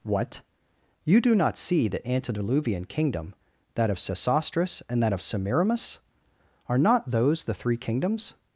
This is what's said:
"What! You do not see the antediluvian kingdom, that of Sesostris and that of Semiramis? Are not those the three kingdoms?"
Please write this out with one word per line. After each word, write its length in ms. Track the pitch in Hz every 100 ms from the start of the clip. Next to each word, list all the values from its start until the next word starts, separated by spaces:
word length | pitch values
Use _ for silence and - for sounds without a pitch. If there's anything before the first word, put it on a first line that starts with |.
"What! 380 | 107 98 117 - _ _ _ _ _ _
You 180 | - 214
do 140 | 240
not 220 | 214 139 -
see 300 | - 175 110
the 200 | 95 117
antediluvian 800 | 127 127 104 101 139 143 92
kingdom, 500 | 90 - 156 85 80 - _ _ _
that 140 | - 113
of 80 | 95
Sesostris 840 | - 95 - 143 156 165 180 - -
and 120 | 120
that 120 | 113
of 80 | 95
Semiramis? 800 | - 104 95 131 202 233 - - _ _ _ _ _ _ -
Are 100 | 123
not 320 | 180 247 180
those 340 | 113 127 165
the 80 | -
three 240 | 107 123 117
kingdoms?" 580 | - 120 180 220 - - _